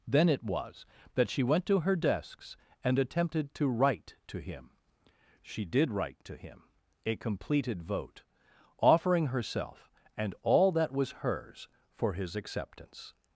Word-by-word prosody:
Then 155 +5 +6
it 140 -6 +1
was 100 -5 -5 0.3
that - - +3
she 135 - 0
went 155 +8 +3
to 195 -2 +4
her 195 +4 +2
desks, 165 -3 -2 0.3
and 125 +1 +2
attempted 155 +2 0
to 145 - +1
write 130 -1 +1
to - - -8
him. - - -11 0.7
She 105 - -7
did 135 - +2
write 100 -2 -4
to - - -12
him - - -16 0.4
a 110 - 0
completed 115 - -2
vote, - - -6 0.6
offering 170 -1 +6
herself 125 -7 -5 0.3
and 105 -4 -3
all 190 +1 +6
that 160 -3 +1
was 135 -1 -1
hers - - -5 0.2
for - - -2
his 90 -1 -6
acceptance. 105 - -9
135 Hz, 150 wpm, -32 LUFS, 110-160 Hz, 0.7 s, Then